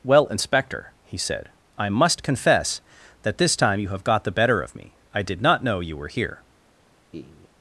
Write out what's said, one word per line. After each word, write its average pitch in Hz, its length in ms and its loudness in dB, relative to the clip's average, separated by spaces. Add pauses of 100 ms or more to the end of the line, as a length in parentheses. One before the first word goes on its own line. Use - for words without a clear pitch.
"Well, 139 240 6
inspector," - 640 -4 (100)
he - 140 -14
said, - 320 -6 (280)
"I 104 120 -2
must 131 340 2
confess 127 580 0 (420)
that 107 140 -4
this 170 180 2
time 101 240 2
you 101 100 -4
have 95 140 -8
got 110 200 2
the - 80 -4
better 113 300 2
of 62 140 -12
me. - 200 -20 (180)
I 104 80 -4
did 95 200 -6
not 151 220 2
know 110 160 -2
you 80 180 -8
were 71 100 -10
here. - 360 -8 (1160)